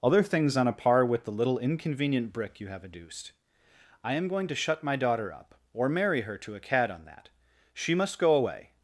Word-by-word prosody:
Other 205 +3 +6
things 160 -8 +1
on 125 -1 +4
a 120 - +1
par 125 +1 +4
with 120 -1 -1
the 110 - -7
little 120 +4 0
inconvenient 140 -4 -2
brick 115 - -8
you 105 - -11
have 95 -1 -12
adduced. 85 -3 -14 0.7
I - - -2
am 180 +4 -1
going 190 0 -3
to - - -5
shut 155 -1 -1
my 140 -2 -1
daughter 120 -4 -1
up, - - -20 0.2
or 125 +4 0
marry 180 - +1
her 105 -2 -9
to 105 - -12
a 100 - -13
cad 120 +2 +1
on 85 -4 -13
that. 80 - -21 0.5
She 165 - -1
must 195 +2 -1
go 165 -3 +5
away.' 135 -5 -1
130 Hz, 225 wpm, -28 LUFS, 110-160 Hz, 0.7 s, Other